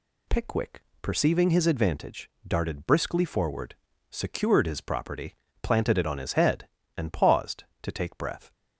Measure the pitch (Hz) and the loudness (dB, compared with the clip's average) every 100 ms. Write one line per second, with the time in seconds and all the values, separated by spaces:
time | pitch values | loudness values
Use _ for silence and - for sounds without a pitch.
0 | _ _ _ 240 - - - - _ _ | _ _ _ 0 0 -6 -6 -12 _ _
1 | - 90 151 165 180 170 165 127 101 71 | -4 0 2 4 4 4 2 2 2 2
2 | - - - _ 95 90 82 73 - 156 | -6 -12 -18 _ -2 0 0 -4 2 2
3 | - 170 180 107 82 69 62 - _ _ | 2 -2 0 -2 -2 -4 -10 -14 _ _
4 | _ - - - 220 185 80 73 - 64 | _ -8 -6 -2 2 2 2 -4 -4 -6
5 | - 69 73 _ _ _ - 113 113 92 | -4 -10 -10 _ _ _ 0 2 4 2
6 | 82 71 65 - 165 - - _ _ - | 0 -4 -2 2 2 0 -10 _ _ -8
7 | 80 - 185 82 - - _ _ - - | -6 2 4 4 0 -14 _ _ -8 -4
8 | 87 - 65 - - _ _ | -6 -4 -8 -8 -16 _ _